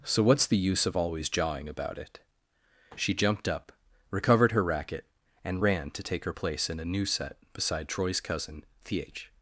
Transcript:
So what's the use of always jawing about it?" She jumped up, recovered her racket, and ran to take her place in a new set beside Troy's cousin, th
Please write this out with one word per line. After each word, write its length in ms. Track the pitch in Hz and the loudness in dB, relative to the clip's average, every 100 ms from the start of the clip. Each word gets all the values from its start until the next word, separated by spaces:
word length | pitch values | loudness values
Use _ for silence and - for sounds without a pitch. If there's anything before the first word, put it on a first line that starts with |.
So 200 | - - | 0 4
what's 240 | 110 127 - | 6 6 4
the 100 | 104 | 4
use 280 | 95 92 | 4 2
of 120 | - 90 | 0 0
always 320 | 85 80 76 | 0 -2 -2
jawing 400 | - 80 71 73 | 0 0 -2 -8
about 300 | 71 71 - | -6 -6 -8
it?" 220 | - - _ _ _ _ _ _ _ | -12 -18 _ _ _ _ _ _ _
She 180 | - - | -4 -2
jumped 340 | 92 104 104 - | 2 2 2 -2
up, 240 | 78 - _ _ _ _ | -4 -8 _ _ _ _
recovered 420 | 95 - 117 117 | -2 4 6 6
her 120 | 107 | 4
racket, 420 | 87 76 76 80 - _ _ _ | 0 -2 -4 -10 -10 _ _ _
and 180 | 87 92 | -6 0
ran 300 | 101 92 73 | 2 2 -2
to 120 | - | -8
take 220 | - 87 | -6 -4
her 80 | - | -4
place 400 | - 90 73 - | -4 -4 -4 -4
in 80 | 82 | -4
a 60 | |
new 200 | 82 95 | -2 -2
set 320 | 98 - 69 - _ | 0 -2 -6 -10 _
beside 360 | - - 80 78 | -6 -2 -2 -4
Troy's 320 | - 92 92 | -2 0 -2
cousin, 440 | - 80 - 76 - _ | -4 -6 -6 -12 -16 _
th 480 | - 92 - - - _ | -6 -4 -4 -12 -16 _